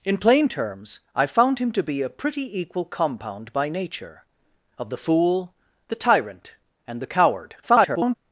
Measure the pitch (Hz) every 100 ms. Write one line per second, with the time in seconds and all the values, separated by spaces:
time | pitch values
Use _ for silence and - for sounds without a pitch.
0 | 196 196 202 277 302 - 110 98 107 -
1 | _ 123 139 - 254 254 247 208 156 139
2 | 131 - 294 294 262 190 170 185 175 -
3 | 160 117 113 101 113 139 147 170 180 -
4 | 85 78 _ _ _ _ _ - 110 127
5 | - 165 175 185 180 _ _ _ _ 226
6 | 240 190 104 92 - _ _ _ - 120
7 | 120 185 165 95 - - - 233 196 170
8 | 247 240 _